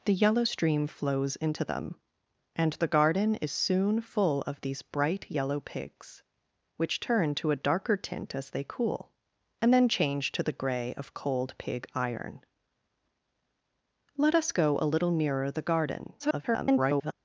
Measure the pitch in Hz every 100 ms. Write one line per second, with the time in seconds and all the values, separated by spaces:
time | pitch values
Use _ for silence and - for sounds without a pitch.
0 | - 185 208 226 240 - 165 151 147 -
1 | 143 135 139 - 156 151 156 69 73 -
2 | _ _ _ _ _ - 160 - 160 156
3 | 151 170 214 214 143 - - 185 196 220
4 | 226 - 185 143 - 143 135 135 - 143
5 | 147 190 - 156 135 143 - - - _
6 | - - _ _ _ _ _ - 165 -
7 | - 226 156 147 156 139 139 180 - 196
8 | - - - 139 - 139 139 - 233 -
9 | - _ _ _ _ _ 233 254 247 -
10 | 147 143 - - 160 139 131 127 120 -
11 | 143 - 143 127 127 - - 127 - 127
12 | 123 117 - - _ _ _ _ _ _
13 | _ _ _ _ _ _ _ _ _ _
14 | _ - 294 330 - - 151 147 151 156
15 | 175 170 151 135 135 151 151 165 156 -
16 | - - 294 147 - 226 139 269 135 143
17 | 147 -